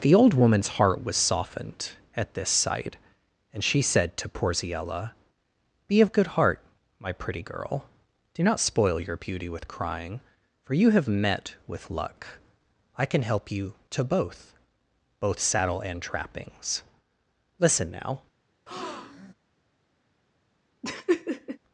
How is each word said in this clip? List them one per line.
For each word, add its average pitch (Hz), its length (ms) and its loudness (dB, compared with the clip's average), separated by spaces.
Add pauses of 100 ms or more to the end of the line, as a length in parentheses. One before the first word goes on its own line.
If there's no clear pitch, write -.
The 147 140 8
old 233 180 8
woman's 113 460 4
heart 95 240 4
was 92 120 -4
softened - 760 -4 (260)
at - 160 -6
this - 160 -6
sight - 480 -2 (560)
and 107 100 -6
she 143 200 2
said - 340 2
to - 120 -8
Porziella, 85 840 -4 (760)
"Be 208 140 6
of 208 100 6
good 202 160 4
heart, 117 320 2 (400)
my 92 120 -6
pretty - 320 -6
girl, - 480 -8 (420)
do - 100 -4
not 202 200 2
spoil 92 360 2
your 87 200 -6
beauty 87 320 -8
with 82 180 -10
crying, 85 540 -8 (420)
for - 80 -8
you 202 200 4
have 170 160 2
met 101 480 -2 (120)
with - 220 -10
luck; - 500 -8 (560)
I 131 80 -2
can 139 200 0
help 107 280 -2
you 98 220 -6 (160)
to - 120 -2
both 131 520 -4 (680)
both 101 180 0
saddle 92 440 0
and 90 200 -8
trappings. - 800 -8 (760)
Listen, 123 340 2
now. 127 300 -10 (3500)